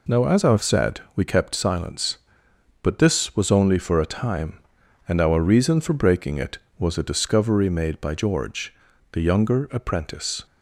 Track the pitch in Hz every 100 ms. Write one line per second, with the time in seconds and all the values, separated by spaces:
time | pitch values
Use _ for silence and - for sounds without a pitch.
0 | - 120 131 196 160 107 - 95 57 -
1 | - - 95 92 - - 104 87 85 -
2 | - - _ _ _ _ _ _ 90 -
3 | 160 - - - 98 101 98 92 - 82
4 | 78 - 120 87 78 - _ _ _ _
5 | - 85 80 82 82 113 127 165 - 143
6 | 95 90 69 73 64 - _ _ 85 -
7 | - - - 110 110 104 98 85 80 80
8 | 76 78 107 87 53 - - _ _ _
9 | _ 85 82 95 110 123 143 120 - 90
10 | 78 76 - - - _